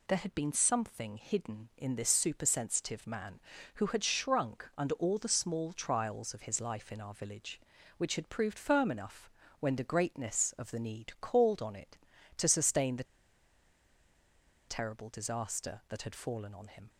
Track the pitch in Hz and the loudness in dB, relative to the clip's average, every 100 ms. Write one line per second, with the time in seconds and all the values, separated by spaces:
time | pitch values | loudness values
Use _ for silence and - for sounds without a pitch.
0 | - 190 185 - 147 147 - 240 220 - | 2 0 0 0 0 4 4 4 0 -6
1 | 110 104 - 208 - 107 113 - 135 117 | -10 -10 0 0 0 -10 -12 -6 -2 0
2 | 117 - - - 120 - 113 - - 110 | 4 4 4 2 2 2 0 -2 -2 -8
3 | - 113 98 92 - - - - 208 214 | -6 -8 -8 -12 -18 -18 -18 -2 0 2
4 | - - - 262 117 - - - 143 156 | 0 0 2 2 2 -6 -14 -4 0 2
5 | 170 208 233 - 180 160 160 - - 120 | 2 2 2 2 2 -2 -2 -4 0 2
6 | 110 104 110 110 - 110 117 107 - 107 | 2 -4 -8 -10 -4 -2 -2 -6 -6 -10
7 | 104 104 104 104 - - - - - - | -10 -10 -10 -10 -12 -14 -18 -20 -20 -4
8 | 170 - - - 214 - - 285 233 110 | -2 -2 -4 -2 -2 -2 4 4 4 0
9 | 98 - - - - - 143 131 123 165 | -6 -14 -20 -20 -20 -2 0 2 2 2
10 | 180 - 113 - - - - 117 113 110 | 2 -2 -4 0 0 0 -6 -4 -4 -6
11 | 113 - - 247 233 208 107 101 71 - | -12 -12 2 6 6 4 -6 -8 -14 -20
12 | _ - - - 165 - - 151 135 123 | _ -20 -16 0 4 6 6 4 2 -2
13 | - _ _ _ _ _ _ _ _ _ | -8 _ _ _ _ _ _ _ _ _
14 | _ _ _ _ _ _ _ - 113 110 | _ _ _ _ _ _ _ -4 -4 -6
15 | 110 - 110 117 113 - - 95 _ 110 | -10 -8 -4 -2 -2 -4 -6 -10 _ -8
16 | 110 - - 117 101 98 101 - 104 | -8 -6 -6 -4 -6 -12 -14 -16 -18